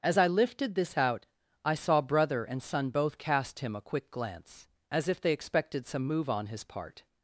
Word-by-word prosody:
As 175 Hz, +3 st, +3 dB
I 185 Hz, -2 st, +8 dB
lifted 235 Hz, +4 st, +2 dB
this 180 Hz, -2 st, 0 dB
out, 120 Hz, -5 st, +2 dB, 0.4 s
I 155 Hz, +1 st, +3 dB
saw 155 Hz, 0 st, +4 dB
brother 145 Hz, -4 st, +2 dB
and 130 Hz, +1 st, -5 dB
son 140 Hz, 0 st, -2 dB
both 145 Hz, +2 st, 0 dB
cast 140 Hz, -5 st, 0 dB
him 120 Hz, -6 st, -5 dB
a 105 Hz, -, -8 dB
quick 140 Hz, +3 st, -5 dB
glance, 110 Hz, -9 st, -9 dB, 0.2 s
as 160 Hz, +4 st, 0 dB
if 185 Hz, -, 0 dB
they 165 Hz, -3 st, +3 dB
expected 145 Hz, -4 st, -1 dB
some 130 Hz, 0 st, -3 dB
move 155 Hz, -1 st, -1 dB
on 105 Hz, -4 st, -1 dB
his 105 Hz, 0 st, -9 dB
part. -, -, -12 dB
145 Hz, 205 wpm, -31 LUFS, 125-160 Hz, 0.4 s, I